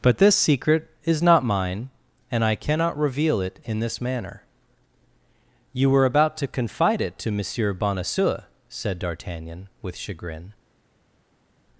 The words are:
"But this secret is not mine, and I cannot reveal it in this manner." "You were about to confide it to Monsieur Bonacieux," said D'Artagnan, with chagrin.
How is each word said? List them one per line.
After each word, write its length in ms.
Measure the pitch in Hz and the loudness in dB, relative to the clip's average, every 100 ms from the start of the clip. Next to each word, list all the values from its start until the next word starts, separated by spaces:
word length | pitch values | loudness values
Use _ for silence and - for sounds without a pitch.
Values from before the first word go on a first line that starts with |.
"But 160 | 127 117 | 2 6
this 180 | 202 | 4
secret 540 | - - 139 - 156 - _ | 4 2 2 2 0 0 _
is 160 | - 156 | -2 2
not 240 | 175 170 | 4 4
mine, 460 | 127 98 92 95 131 _ _ _ _ | 4 0 0 -4 -8 _ _ _ _
and 120 | 117 | 0
I 120 | 110 110 | 0 0
cannot 420 | - 156 170 143 | -2 0 0 0
reveal 440 | 147 127 160 113 | -2 0 0 2
it 180 | 92 - - | -2 -6 -4
in 140 | 107 | -2
this 200 | 113 - | -2 -4
manner." 460 | 123 127 92 98 _ _ _ _ _ _ _ _ _ _ _ _ _ | -4 -4 -8 -14 _ _ _ _ _ _ _ _ _ _ _ _ _
"You 160 | 123 135 | 0 4
were 160 | 135 131 | 4 4
about 320 | 139 156 - | 2 0 -2
to 100 | 139 | -6
confide 540 | - 117 - 170 220 | -4 -4 0 0 2
it 160 | 95 - | -4 -4
to 140 | 113 | -4
Monsieur 420 | 104 98 - 104 | -2 -4 -2 -2
Bonacieux," 720 | 92 104 95 87 - 190 95 - _ _ | 0 -2 -2 -4 0 0 -2 -8 _ _
said 280 | - 107 90 | -6 -4 -2
D'Artagnan, 720 | 90 85 - 82 82 85 98 _ | -4 -6 -8 -8 -10 -12 -16 _
with 160 | 95 - | -10 -8
chagrin. 560 | - 85 87 80 92 - _ _ _ _ _ _ _ _ _ _ _ | -10 -10 -8 -10 -12 -18 _ _ _ _ _ _ _ _ _ _ _